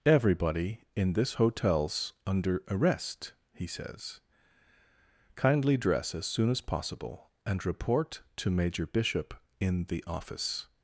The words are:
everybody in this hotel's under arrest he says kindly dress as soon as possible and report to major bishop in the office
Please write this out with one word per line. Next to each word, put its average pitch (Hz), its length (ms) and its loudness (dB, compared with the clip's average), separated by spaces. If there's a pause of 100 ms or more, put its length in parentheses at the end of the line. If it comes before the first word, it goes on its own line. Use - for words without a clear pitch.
everybody 95 800 4 (120)
in 92 180 2
this 107 220 0
hotel's 95 760 0 (120)
under 92 440 0
arrest - 640 -2 (200)
he 87 140 -8
says - 540 -14 (1120)
kindly 139 400 4
dress 90 380 0
as 85 120 -6
soon 113 220 0
as 123 140 0
possible - 680 -8 (160)
and 95 200 -2
report 120 560 -2 (160)
to - 120 -2
major 87 360 0
bishop - 480 -2 (260)
in 90 260 0
the 87 220 -4
office - 640 -8 (140)